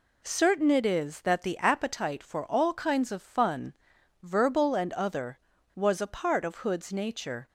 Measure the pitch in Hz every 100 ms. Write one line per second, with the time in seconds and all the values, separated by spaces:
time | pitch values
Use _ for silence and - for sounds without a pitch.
0 | _ _ - - 339 359 294 277 226 175
1 | 147 156 185 180 190 - 190 269 277 -
2 | 170 143 - 160 - - 339 330 330 277
3 | 247 190 - - 220 139 127 - _ _
4 | _ _ 175 190 262 285 294 226 180 165
5 | 196 151 123 123 _ _ _ - 202 185
6 | 202 - 349 262 165 - 220 180 - 196
7 | 214 226 151 120 127